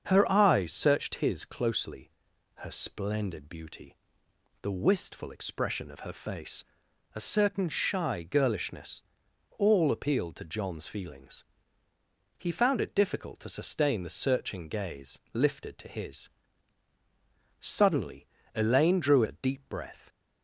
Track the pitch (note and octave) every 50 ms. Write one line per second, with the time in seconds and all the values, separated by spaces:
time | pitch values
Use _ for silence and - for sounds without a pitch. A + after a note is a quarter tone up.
0 | _ - F#3+ G3 - - F#3 G#3 G#3 F#3 C#3 G#2+ F2+ E2 - - - D3 C#3 D3+
1 | - - - - D#3 B2+ F#2 D#2+ - _ - - B2 A#2 G#2+ - - - D2 C2+
2 | B1+ _ _ _ _ _ _ _ _ _ _ - - E2+ - - - - _ -
3 | G2 G#2 G#2+ G#2+ G#2 G2 E2+ D#2 C#2+ D2 - E2 D#2+ D#2 - - D2+ C#2 _ _
4 | _ _ _ _ _ _ _ _ _ _ _ _ - G#2 G2 F2+ F#2+ D#3+ G3+ F3+
5 | - - - - - C#2 C2+ - - - - - - - - - D2+ D2 C#2+ -
6 | - F#2 E2+ - - - G2 E2+ D2+ - - - - _ _ _ _ _ _ _
7 | _ _ _ A2 - - - G#3 G#3 G3+ - - F#3 D#3+ - - - - - F#3
8 | F3 C3+ G#2+ F2+ E2+ F2 - C#3+ C#3 B2 G#2+ F2+ - - - D2+ - - - -
9 | _ _ _ _ _ _ _ _ _ _ - - G3+ G#3+ A3 F#3 E3 C#3+ A#2 -
10 | - D3 C#3+ A#2 F#2 E2 D#2+ - F#2+ D#2+ - A2 G2+ F#2 E2+ D#2+ - - - G#2
11 | F#2 E2+ C#2+ C2+ C2+ - - - - _ _ _ _ _ _ _ _ _ _ _
12 | _ _ _ _ _ _ _ _ - E2+ - - A#3 C4 C#4 F#3+ A#2 - _ G3
13 | G3+ - - - - C#2 - _ - G2+ - - - - - - D3 C#3+ B2 G2
14 | F2+ E2 - - - C#3 C3 B2+ C3 - - F#2 E2+ D#2 - G#2+ G2 F2 D2 C#2
15 | C#2 - - - _ _ - A2+ C3+ C#3+ - - - D2 D2 - - - - A2+
16 | F#2+ D2 - - - - _ _ _ _ _ _ _ _ _ _ _ _ _ _
17 | _ _ _ _ _ _ _ _ _ _ _ _ - - - - G#3 G3 E3+ C3
18 | F2 C#2+ C2+ - - _ _ _ _ _ _ A2+ A2 A2 B2 C3+ D#3 E3+ F#3+ F#3
19 | C#3+ C#3 D3 C3 A2+ - E2+ - - C3 C#3 C3+ _ _ G#2 F2 C#2 - - -
20 | - - _ _ _ _ _ _